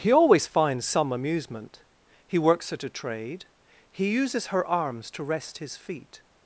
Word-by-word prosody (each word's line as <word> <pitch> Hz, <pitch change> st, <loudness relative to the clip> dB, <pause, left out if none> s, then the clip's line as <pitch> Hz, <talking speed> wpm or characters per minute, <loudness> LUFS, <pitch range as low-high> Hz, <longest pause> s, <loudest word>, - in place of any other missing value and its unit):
He 210 Hz, -, +2 dB
always 315 Hz, +5 st, +8 dB
finds 145 Hz, -7 st, +1 dB
some 150 Hz, -5 st, +1 dB
amusement. 125 Hz, -4 st, -5 dB, 0.5 s
He 175 Hz, -, 0 dB
works 165 Hz, +1 st, +3 dB
at 155 Hz, -, -8 dB
a 135 Hz, -, -6 dB
trade; 115 Hz, -, -8 dB, 0.5 s
he 195 Hz, +1 st, -2 dB
uses 240 Hz, -3 st, -1 dB
her 185 Hz, -2 st, 0 dB
arms 145 Hz, -10 st, -3 dB
to 155 Hz, -, -9 dB
rest 160 Hz, +1 st, -5 dB
his -, -, -10 dB
feet. -, -, -13 dB
160 Hz, 165 wpm, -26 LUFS, 130-185 Hz, 0.5 s, always